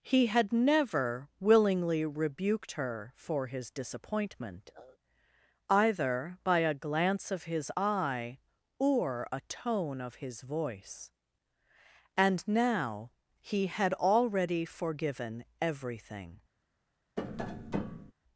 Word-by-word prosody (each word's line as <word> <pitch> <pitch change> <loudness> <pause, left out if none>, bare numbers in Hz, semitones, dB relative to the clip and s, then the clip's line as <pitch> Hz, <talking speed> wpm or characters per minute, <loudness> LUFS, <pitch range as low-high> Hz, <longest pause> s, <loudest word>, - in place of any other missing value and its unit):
He 260 -2 +5
had 230 -2 +3
never 215 - +3
willingly 190 -6 +5
rebuked 160 +8 -2
her 120 -5 -5
for 140 -5 -3
his 125 -2 -7
disappointment, 125 - -6 1.0
either 180 - +3
by 180 -2 +5
a 160 -2 +3
glance 165 +8 0
of 185 -4 -3
his 160 -3 -4
eye, 140 - -1 0.4
or 250 - +1
a 135 - -3
tone 180 - -3
of 125 -2 -9
his 125 -4 -9
voice; 130 -8 -6 1.1
and 190 -1 +4
now 185 - +1 0.3
he 195 -2 -1
had 190 0 +1
already 190 -5 +3
forgiven 140 -9 -5 0.2
everything. 120 - -5
165 Hz, 95 wpm, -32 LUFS, 130-200 Hz, 1.1 s, He